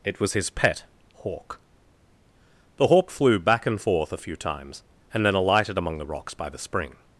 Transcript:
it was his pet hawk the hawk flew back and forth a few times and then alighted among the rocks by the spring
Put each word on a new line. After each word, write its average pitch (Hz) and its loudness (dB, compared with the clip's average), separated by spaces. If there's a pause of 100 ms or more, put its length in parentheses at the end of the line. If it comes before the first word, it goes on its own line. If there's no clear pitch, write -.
it 98 -6
was 101 0
his 101 -2
pet - 0 (300)
hawk - -12 (1160)
the 131 4
hawk 180 6
flew 120 2
back 110 2
and 110 -2
forth 85 0
a 90 -8
few 80 -10
times 69 -10 (300)
and 110 0
then 101 4
alighted 95 2
among 82 -4
the 73 -10
rocks 73 -10
by 76 -8
the - -16
spring 76 -8 (240)